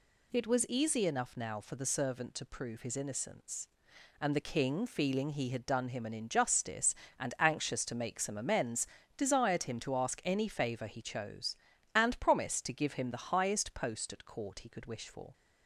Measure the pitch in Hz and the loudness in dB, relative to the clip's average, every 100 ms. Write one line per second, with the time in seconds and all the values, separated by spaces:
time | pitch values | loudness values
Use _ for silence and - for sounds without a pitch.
0 | _ _ _ 240 220 247 - 247 311 254 | _ _ _ -2 4 4 4 2 4 4
1 | 185 139 123 - 113 107 - 127 135 - | 4 2 -2 -4 -4 -4 -6 -4 0 2
2 | 135 127 120 - 139 - 123 113 123 127 | 2 0 -6 -8 -12 -8 -6 -6 -4 -4
3 | 139 123 - - - - - _ _ - | -2 -4 -6 -10 -10 -8 -8 _ _ -20
4 | - _ 147 147 - 160 131 151 240 - | -20 _ 2 2 2 2 2 2 -2 0
5 | 143 135 143 147 127 131 - 131 127 123 | 2 2 0 -2 -2 -2 0 0 0 -4
6 | 113 110 113 226 240 - - - - - | -6 -6 0 2 4 2 0 0 0 0
7 | - - 127 - 160 151 - 120 - 120 | -16 -6 -6 6 6 6 -2 -2 -2 -2
8 | 117 - - 104 127 208 147 233 - - | -4 -4 -4 -2 2 2 2 -2 -4 -8
9 | _ - 269 277 233 175 - 120 139 131 | _ -2 2 4 4 2 0 -4 0 0
10 | 127 - 180 196 214 - 123 117 110 117 | 0 -2 0 0 0 0 -2 -2 -6 -8
11 | - 117 104 101 - - _ _ _ - | -6 -6 -6 -6 -8 -8 _ _ _ 2
12 | 233 - - 254 101 - - 123 147 - | 2 2 4 4 2 -4 -4 -2 0 0
13 | 127 120 - 180 190 214 - - 123 110 | -2 -4 0 2 2 0 -4 -4 -4 -4
14 | - - - - 101 - 120 - 117 110 | -8 -10 -12 -8 -8 -10 -12 -12 -10 -10
15 | - - - - _ _ | -10 -14 -14 -18 _ _